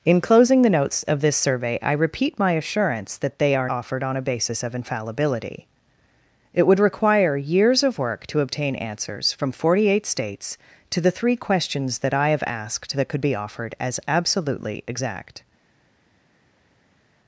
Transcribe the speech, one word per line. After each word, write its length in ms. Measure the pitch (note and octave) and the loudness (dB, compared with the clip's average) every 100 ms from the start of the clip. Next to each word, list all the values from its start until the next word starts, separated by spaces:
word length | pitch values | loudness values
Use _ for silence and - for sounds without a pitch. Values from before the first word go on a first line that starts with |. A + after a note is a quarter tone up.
In 160 | F3 F3 | 4 4
closing 440 | - A3+ B3 C4 | 6 6 8 6
the 60 | A#3+ | 6
notes 340 | D#3+ C#3 - | 4 2 -2
of 180 | - D3 | -2 2
this 160 | D3+ C#3+ | 2 2
survey, 400 | - B2+ A#2+ A#2+ | 0 0 -2 -2
I 80 | - | -2
repeat 480 | D3 D#3+ - C#4 - | 0 0 0 -4 0
my 140 | F#3+ | 0
assurance 640 | D#3+ - G#3+ F#3+ A2+ G2 - | 0 -2 -2 0 -2 -6 -6
that 200 | C#3 - | -6 0
they 180 | D3 | 2
are 140 | C3+ B2+ | 2 0
offered 340 | B2 A#2 C3 | -4 -4 -4
on 100 | C3 | -2
a 80 | C3 | -2
basis 400 | C3 A#2+ - A2+ | -2 -4 -4 -4
of 120 | A#2+ | -4
infallibility. 920 | B2 A#2+ A#2 A2 A2+ D3 A#2+ G2 - _ _ _ _ _ _ _ _ _ | -6 -6 -6 -6 -2 0 0 -6 -14 _ _ _ _ _ _ _ _ _
It 140 | - D#3+ | 2 4
would 140 | F#3+ | 4
require 580 | G3+ - G#3+ G#3+ F3+ C#3+ | 2 2 2 4 2 0
years 440 | C#3 F3+ A3 B3+ | 0 4 4 4
of 160 | C#4 A3 | 0 0
work 280 | B2 G#2 - | -4 -4 -2
to 160 | D3+ | -2
obtain 340 | C#3 - C#3+ C3 | -2 -2 -4 -4
answers 560 | A2+ G#2 - G#2 - | -6 -8 -8 -4 -6
from 200 | - C#3 | -2 -6
forty 360 | - D#3+ F#3 G#3+ | 0 2 4 4
eight 180 | G#3 - | 2 -2
states 520 | - A2 G2 - - _ - _ | -6 -6 -8 -12 -14 _ -20 _
to 100 | - | 0
the 100 | E3+ | 2
three 280 | - A#3+ A#3+ | 2 0 0
questions 600 | - F#3 - D3 C3 A#2+ | 0 0 0 -4 -4 -2
that 120 | C3+ | -2
I 180 | C#3 D3 | 0 0
have 140 | D3+ - | 0 -2
asked 500 | A#2 G#2+ - - C3+ | -6 -8 -10 -6 -4
that 120 | C3 | -2
could 140 | C#3 | -2
be 120 | C#3+ | -2
offered 400 | G#2+ G#2 - A2+ - | -2 -6 -8 -10 -6
as 180 | B2 C3+ - | -6 -6 -2
absolutely 760 | D#3+ E3+ G3+ D3 A#2 A2 G#2+ - | 0 0 -2 -2 -4 -6 -8 -8
exact. 600 | B2 B2+ F#2+ - - _ _ _ _ _ _ _ _ _ _ _ _ _ _ _ _ _ _ | -6 -6 -8 -14 -20 _ _ _ _ _ _ _ _ _ _ _ _ _ _ _ _ _ _